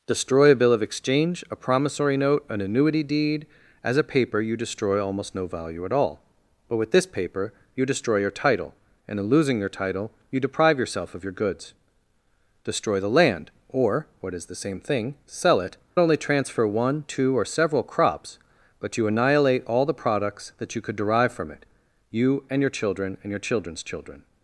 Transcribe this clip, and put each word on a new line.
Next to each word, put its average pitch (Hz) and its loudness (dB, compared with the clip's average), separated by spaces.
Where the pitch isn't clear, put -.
Destroy 135 4
a 139 8
bill 120 6
of 110 2
exchange, 147 -2
a 107 -6
promissory 139 0
note, 143 0
an 110 -4
annuity 143 2
deed, 151 -2
as 123 0
a 151 2
paper 113 0
you 110 -2
destroy 104 -2
almost 98 -6
no 95 -4
value 82 -8
at 98 -4
all; 127 0
but 117 -2
with 110 -2
this 180 4
paper 95 -6
you 131 0
destroy 131 0
your 101 0
title, 92 -4
and, 104 -6
in 101 -4
losing 135 2
your 98 -2
title, 95 -6
you 131 -2
deprive 147 2
yourself 98 -6
of 87 -12
your 95 -6
goods. 95 -4
Destroy 104 -2
the 98 -2
land, 120 2
or, 131 0
what 92 -6
is 87 -10
the 90 -14
same 98 -8
thing, 135 -4
sell 160 2
it, - -8
only 160 4
transfer 135 0
one, 123 0
two, 131 0
or 101 0
several 151 0
crops, - 0
but - -6
you 110 2
annihilate 127 2
all 123 2
the 156 -2
products 104 -2
that 107 -8
you 110 -4
could 107 -6
derive 113 2
from 78 -8
it; - -20
you 131 0
and 135 0
your 139 2
children 95 -4
and 104 -10
your 101 -6
children's 87 -6
children. 73 -14